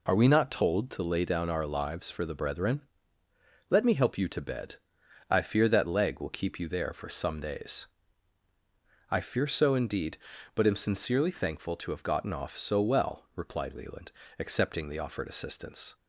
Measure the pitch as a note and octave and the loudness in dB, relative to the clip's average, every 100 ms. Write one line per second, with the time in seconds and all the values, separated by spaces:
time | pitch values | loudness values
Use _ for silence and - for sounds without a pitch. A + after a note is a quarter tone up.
0 | - F#2+ B2 D3+ C#3+ - F2+ F2 C3 - | 2 6 8 6 4 2 2 2 -2 -4
1 | E2+ E2+ F2+ E2+ E2+ D#2+ D2+ C#2+ C#2+ D#2+ | 0 0 0 0 0 -2 -2 -2 -4 -4
2 | - - E2 D2 D2 D#2+ G2 C#3+ _ _ | -6 -4 -4 -2 -4 0 0 -2 _ _
3 | _ _ _ _ _ _ _ G3+ A#3+ D#3 | _ _ _ _ _ _ _ 4 4 4
4 | B2+ - F#2 - C#2 B1 - - _ _ | 2 2 -2 -2 -6 -8 -8 -14 _ _
5 | _ - _ F#2 - G#2+ A2+ G#2+ D2 F#2 | _ -20 _ 0 2 4 6 6 4 2
6 | F#2 - D2 - G2 - E2 F2 D2 - | 0 -2 -8 -4 -4 -4 -4 -2 -4 -6
7 | - - F2 D#2 D2+ C#2 - - - _ | -8 -2 -2 -2 -6 -6 -6 -8 -8 _
8 | _ _ _ _ _ _ _ _ _ _ | _ _ _ _ _ _ _ _ _ _
9 | _ F#2+ - B2 C#3+ - C#3+ C3 A#2 G2+ | _ -4 -2 -2 0 2 4 4 2 0
10 | D#2+ - - - - - G#2+ G2+ - G2 | -2 -6 -18 -20 -6 2 4 4 0 0
11 | - B2+ E3 - E2+ D#2+ - E2+ - D2+ | 2 2 0 0 -4 -4 -6 -6 -4 -6
12 | - D#2 G#2 D#2 C#2 - - G#2 G#2+ C3 | -2 -2 -2 -6 -6 -6 0 2 4 2
13 | - - _ - E2+ D2+ C2+ - - - | 0 -6 _ -10 -6 -4 -6 -8 -10 -12
14 | - - - - - - G2 - D2+ D2+ | -16 -20 -20 -10 -2 0 0 -2 -4 -6
15 | D2+ - C2+ - - - - - - - | -6 -6 -4 -4 -4 -6 -8 -10 -12 -12